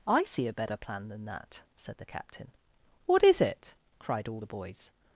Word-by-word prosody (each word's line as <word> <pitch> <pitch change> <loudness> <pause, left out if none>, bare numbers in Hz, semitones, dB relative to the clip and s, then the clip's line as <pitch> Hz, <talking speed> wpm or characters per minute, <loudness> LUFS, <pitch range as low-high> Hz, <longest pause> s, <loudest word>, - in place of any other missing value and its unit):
"I 325 - +5
see 140 - 0
a 115 - -6
better 110 -1 -5
plan 100 0 -10
than 105 +1 -13
that," 105 - -12
said - - -9
the - - -17
captain. - - -12 0.5
"What 375 +2 +5
is 385 -3 +9
it?" - - -1 0.2
cried 110 -1 -5
all 110 -1 -9
the 110 - -10
boys. 95 -3 -9
110 Hz, 200 wpm, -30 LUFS, 105-135 Hz, 0.5 s, is